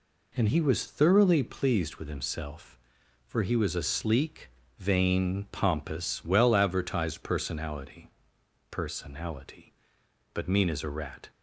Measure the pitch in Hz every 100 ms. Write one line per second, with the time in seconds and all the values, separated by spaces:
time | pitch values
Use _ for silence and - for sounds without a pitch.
0 | _ _ _ - 107 151 151 110 - -
1 | 156 196 190 165 123 - 139 113 78 -
2 | 73 71 - - 73 73 - - _ _
3 | _ _ _ 113 95 117 101 87 80 -
4 | 107 117 156 - - _ _ - 95 92
5 | 92 92 92 95 98 - 98 78 - 78
6 | - - 82 98 123 107 98 92 87 90
7 | 82 - - 87 - 80 78 76 67 82
8 | - _ _ _ _ _ _ - 78 -
9 | 73 69 85 71 69 - - _ _ _
10 | _ _ _ - 80 98 92 73 78 73
11 | 69 - - _